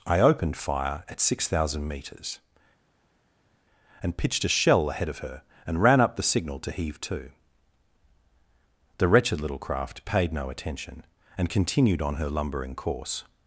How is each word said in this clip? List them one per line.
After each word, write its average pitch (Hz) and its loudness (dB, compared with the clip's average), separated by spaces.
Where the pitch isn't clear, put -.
I 87 2
opened 110 4
fire 71 -4
at - -12
six - 0
thousand 76 0
metres, - -10
and 87 -2
pitched - 0
a 131 0
shell 87 4
ahead 78 -2
of 78 -8
her 67 -10
and 82 0
ran 127 8
up - 2
the 95 -4
signal 76 -2
to 87 -8
heave 78 -6
to. 67 -6
The 92 4
wretched 92 4
little 71 -6
craft - -6
paid 87 0
no 67 -4
attention, 71 -10
and 90 0
continued 98 2
on 73 -2
her 76 -2
lumbering 71 -4
course. - -6